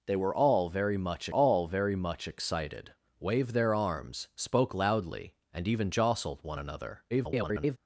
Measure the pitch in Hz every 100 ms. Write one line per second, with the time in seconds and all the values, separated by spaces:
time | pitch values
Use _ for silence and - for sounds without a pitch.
0 | - 98 95 - 143 110 87 95 104 101
1 | 90 87 - - 139 95 85 95 101 98
2 | 87 82 - - - 82 76 53 - _
3 | _ _ 85 120 123 117 117 107 101 76
4 | 60 - - - - 120 131 92 98 110
5 | 87 52 - _ _ 82 95 113 98 117
6 | 113 117 - 71 80 76 71 - - -
7 | _ 123 120 127 98 104 151 127